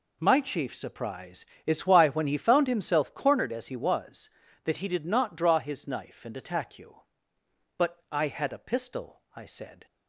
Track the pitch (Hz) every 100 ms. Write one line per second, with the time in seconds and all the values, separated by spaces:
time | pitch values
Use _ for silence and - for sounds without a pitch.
0 | _ _ 170 277 - 175 127 - 120 -
1 | 113 90 90 92 - - - 156 185 180
2 | 156 151 147 143 - 269 262 233 - 165
3 | 135 - 277 277 131 117 - 127 147 143
4 | - - - _ _ _ - 156 185 175
5 | 156 220 220 156 170 160 127 143 - 120
6 | 92 - 117 127 - 175 - - 85 -
7 | _ _ _ _ _ _ _ _ 170 -
8 | _ 147 151 - 143 110 - 254 - 113
9 | 76 - _ - 101 - 110 92 - _